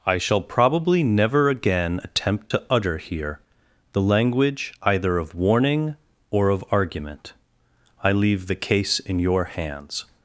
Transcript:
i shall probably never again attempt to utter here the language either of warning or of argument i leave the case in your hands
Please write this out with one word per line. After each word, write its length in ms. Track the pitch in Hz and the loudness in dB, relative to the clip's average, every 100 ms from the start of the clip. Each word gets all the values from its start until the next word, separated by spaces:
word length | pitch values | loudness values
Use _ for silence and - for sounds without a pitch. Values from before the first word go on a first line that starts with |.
i 140 | - 92 | 0 -2
shall 240 | - 104 | 0 -2
probably 640 | - - 127 165 165 180 | 0 2 2 2 0 0
never 460 | 135 104 110 143 143 | 2 2 2 2 0
again 520 | 131 104 90 85 90 | 0 0 0 0 -4
attempt 460 | - - - 107 - | -6 -4 -2 -4 -2
to 140 | 107 - | -4 0
utter 300 | 120 95 78 | 0 0 -6
here 420 | - 82 73 76 _ _ _ _ _ | -6 -6 -6 -10 _ _ _ _ _
the 80 | 101 | 0
language 720 | 98 104 123 123 139 139 - - | 2 4 2 2 0 -2 -12 -4
either 340 | 101 98 92 87 | 0 0 0 -2
of 180 | 78 | -4
warning 640 | 85 92 117 135 147 156 147 _ _ _ | -2 2 4 2 0 -2 -8 _ _ _
or 200 | 104 98 | 0 2
of 120 | 98 - | 0 0
argument 600 | 104 90 - 76 73 - - _ _ _ _ _ _ | 0 0 -6 -10 -14 -20 -20 _ _ _ _ _ _
i 80 | 98 | 0
leave 340 | 101 104 98 92 | 2 2 0 -2
the 100 | 92 | -6
case 440 | - 101 95 - | 0 0 0 -6
in 200 | - 90 | -2 0
your 260 | 90 92 87 | 2 0 -2
hands 600 | - 78 71 71 - - _ | -6 -8 -10 -12 -14 -14 _